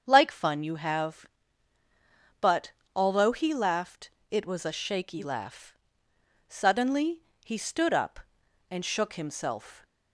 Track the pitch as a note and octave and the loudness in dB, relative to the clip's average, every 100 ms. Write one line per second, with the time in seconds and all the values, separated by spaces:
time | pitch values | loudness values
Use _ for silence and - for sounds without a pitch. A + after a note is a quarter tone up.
0 | - C4+ D#4 - D#3+ D3 D3+ D#3+ D#3 D#3 | 8 8 8 0 -2 -2 -4 -4 -2 -2
1 | D#3+ - - _ _ _ _ _ _ _ | -2 -6 -20 _ _ _ _ _ _ _
2 | _ _ _ _ G3+ F3 - _ _ F#3+ | _ _ _ _ 2 2 -2 _ _ 0
3 | F#3+ G3 G#3 A#3+ D#4 D4 G3 E3+ F3+ - | 2 4 2 2 -2 0 0 0 -4 -14
4 | - _ _ G#3 F3+ F3+ E3 - - G3 | -20 _ _ -4 -4 -6 -6 -8 -6 -6
5 | F3+ E3 C#3+ B2 G2+ - - _ _ _ | -6 -10 -6 -6 -8 -16 -20 _ _ _
6 | _ _ _ _ _ - G3 G3+ B3+ C#4 | _ _ _ _ _ 0 2 2 0 0
7 | D#4 E4+ _ _ - A3 - - E4 E3 | -2 -4 _ _ -10 -8 -6 -2 2 2
8 | G#2 - - _ _ _ _ F3+ F3 - | -2 -8 -20 _ _ _ _ -8 -6 -4
9 | G#3 - D3+ - C#3+ G#2+ - - _ _ | -4 -4 -10 -6 -6 -6 -10 -20 _ _
10 | _ | _